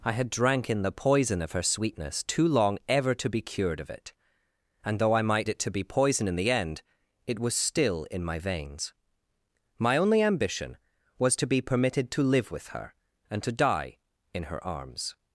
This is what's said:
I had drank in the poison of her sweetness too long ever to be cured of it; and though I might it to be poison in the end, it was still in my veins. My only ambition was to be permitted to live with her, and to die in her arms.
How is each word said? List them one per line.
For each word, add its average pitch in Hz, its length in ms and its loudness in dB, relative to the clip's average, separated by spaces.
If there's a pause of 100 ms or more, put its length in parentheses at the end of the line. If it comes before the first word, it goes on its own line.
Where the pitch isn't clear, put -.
I 113 100 -2
had 120 180 -2
drank 127 380 0
in 107 120 0
the 95 100 0
poison 127 500 2
of 80 100 -4
her 90 100 0
sweetness 90 600 -4
too - 240 2
long 104 320 4 (100)
ever 131 260 2
to 120 140 -4
be 110 120 0
cured 87 380 -2
of 73 100 -10
it; - 240 -14 (720)
and 107 140 -2
though 110 160 4
I 113 80 6
might 110 280 2
it 107 120 -2
to 107 120 -4
be 98 100 -2
poison 135 460 0
in 87 80 0
the 98 160 0
end, 85 320 -2 (420)
it 113 140 -4
was 117 160 -2
still 98 560 0
in 90 120 -4
my 82 140 -4
veins. 78 560 -6 (880)
My 120 180 2
only 214 240 4
ambition 113 560 0 (400)
was 127 200 4
to 139 100 -2
be 131 140 2
permitted 127 500 0
to 143 120 2
live 131 280 2
with - 160 -8
her, - 260 -12 (340)
and 104 140 -4
to 123 100 -2
die 107 460 0 (360)
in 87 100 -4
her 76 200 -8
arms. 67 520 -8 (180)